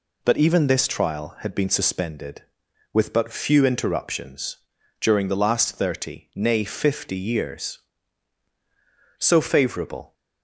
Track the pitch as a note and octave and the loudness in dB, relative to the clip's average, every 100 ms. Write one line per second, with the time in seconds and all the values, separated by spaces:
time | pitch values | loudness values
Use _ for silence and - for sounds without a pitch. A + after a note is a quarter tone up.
0 | _ _ - A#2+ D#3+ E3+ C#3+ C3 - - | _ _ 0 4 4 4 4 2 0 -2
1 | F2 D2+ D2+ - G#2 G2 F#2+ - - - | -2 -2 -8 -8 -6 -2 -2 0 -2 -2
2 | E2+ D2+ C#2+ - _ _ _ _ _ A2 | -6 -6 -12 -12 _ _ _ _ _ 0
3 | G#2+ A#2 A2+ - - D3 C3+ B2 G#2 D#2+ | 2 0 -2 -6 2 4 4 2 -2 -2
4 | - - C2+ C2 - - _ _ _ _ | -4 -10 -10 -12 -12 -12 _ _ _ _
5 | - G#2 G2 G2 G#2 A#2 - - F#2+ E2+ | 2 2 2 2 2 2 -2 -2 -4 -2
6 | - D2+ _ G2 A2+ A2+ G#2 - D3+ C3+ | -8 -12 _ -2 0 0 -2 0 0 0
7 | - F#2+ G2 A#2 D2 C#2 - - _ _ | -6 -6 -2 -2 -4 -8 -10 -12 _ _
8 | _ _ _ _ _ _ _ _ _ _ | _ _ _ _ _ _ _ _ _ _
9 | _ _ - E3 - D3+ B2+ - D#2 C2 | _ _ 2 4 4 2 2 -2 -6 -8
10 | - _ _ _ | -12 _ _ _